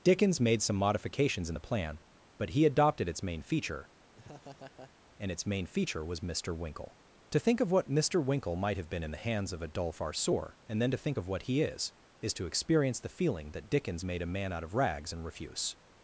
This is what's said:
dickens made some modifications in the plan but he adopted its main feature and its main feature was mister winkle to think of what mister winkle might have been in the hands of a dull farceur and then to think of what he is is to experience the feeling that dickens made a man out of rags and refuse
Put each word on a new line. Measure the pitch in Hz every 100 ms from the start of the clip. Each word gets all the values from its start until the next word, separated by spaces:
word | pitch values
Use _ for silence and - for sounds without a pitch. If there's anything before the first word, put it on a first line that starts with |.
dickens | 180 185 202 170
made | 117 113
some | - 98
modifications | 101 104 - - 143 - 85
in |
the | 82
plan | - 117 80 78 - - - -
but | 107
he | 135
adopted | 156 135 147 - 87
its | 80
main | 92 82
feature | - 156 - 73 69 - - - - 147 143 139 135 - 131 - - -
and | 98
its | 85 104
main | 98 90
feature | - 196 - 80
was | 87
mister | 90 80 -
winkle | 82 82 73 - - - - -
to | 151
think | - 240
of | 208
what | 185 -
mister | 143 151 180
winkle | 131 139 98
might | 87 101 98
have | 82
been | 87
in | 78
the | 76 117
hands | 107 95
of | 85
a | 80
dull | 95 85
farceur | - 80 - - 104 80 - -
and | 107
then | 123
to | 131
think | 156 127
of | 90
what | 95
he | - 131
is | 147 - - - - -
is | 113
to | - 87
experience | - - 160 135 120
the | -
feeling | - 175 87 76
that | 82 78
dickens | 143 - 82
made | 92 90
a | 85
man | 98 95
out | 85
of | 82
rags | 107 127 76 73
and | 82
refuse | 82 - 82 - - - - -